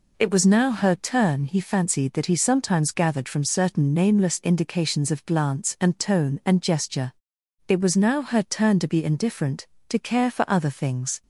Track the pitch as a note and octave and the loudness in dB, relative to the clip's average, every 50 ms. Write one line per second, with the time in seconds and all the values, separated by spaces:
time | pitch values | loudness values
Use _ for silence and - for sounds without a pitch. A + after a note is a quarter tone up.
0 | _ _ _ _ A3 G3 G3 F#3+ F3+ F#3+ G3+ A3 B3+ C4+ A#3 G3 G3+ F#3+ F3 - | _ _ _ _ -2 2 2 4 6 6 6 6 4 0 0 0 2 2 2 0
1 | - - - B3+ A3 E3+ C#3+ C3+ C#3+ C3+ - G3 F3+ - - G3 F3 F3+ - D3 | -2 -2 0 2 2 2 2 -2 -4 -2 -2 -4 -2 0 -2 -2 0 0 -2 -2
2 | C3+ C3 - D#3 D3+ - F3+ D3+ - - B3+ C4+ - - F#3+ E3 D3+ - - - | -2 -2 -2 -4 -2 0 0 0 2 0 0 0 0 0 0 0 0 0 0 0
3 | E3+ E3 D3 C#3 C3 - - D3+ C#3+ - - F#3+ F#3 F3+ _ E3 D3 C#3 C#3+ E3 | 0 0 0 -4 -8 -4 -4 -4 -4 -2 0 0 0 0 _ 0 0 2 2 2
4 | F3+ G3+ G#3+ G3+ F#3+ F3 - - - F3 F3 D#3+ E3+ - - F3+ E3 - - D3+ | 2 4 4 2 2 0 -2 -4 0 0 0 0 0 -4 -2 -4 -4 -2 -2 -2
5 | D3 C#3+ D#3+ C#3 _ - E3+ D#3+ D3+ C#3+ C3+ C#3+ - - - _ F#3 F3+ E3+ _ | -2 -2 -4 -6 _ -2 -2 0 0 0 -2 -4 -6 -8 -4 _ 0 0 0 _
6 | - - G3+ F3 D3+ C#3 C3+ - _ F#3+ F#3 F3+ - - E3+ D3+ - - - C#3+ | -2 0 0 2 2 0 -2 -2 _ 2 2 2 2 0 -2 -2 -2 -6 -6 -6
7 | C3 B2+ _ _ _ _ _ _ _ _ _ _ _ - G3 F3+ G3 F#3 D#3+ G3 | -6 -6 _ _ _ _ _ _ _ _ _ _ _ -2 0 2 2 2 2 4
8 | G3+ A3 C4 D4 C4 - B3 A3+ G3 _ - - A3 G#3+ G3+ F3+ E3 D3+ - D#3+ | 2 2 2 -2 -4 -2 -2 -2 -2 _ -2 0 2 2 2 2 0 0 -2 -2
9 | D3+ D#3 D#3 C#3+ A3 A#3 - - D#3+ C3+ C#3+ - - _ _ - _ _ - A3+ | 0 0 -2 0 -2 -4 -2 -4 -4 -4 -4 -6 -12 _ _ -20 _ _ -4 -4
10 | - - A#3 B3 B3 B3 - - - - - F3+ D3+ D3 - - D3+ C3+ B2+ B2+ | -2 -2 -2 0 0 0 0 -2 -2 0 0 0 0 -2 -4 -4 -6 -4 -4 -4
11 | B2+ C3 - - _ | -6 -8 -8 -10 _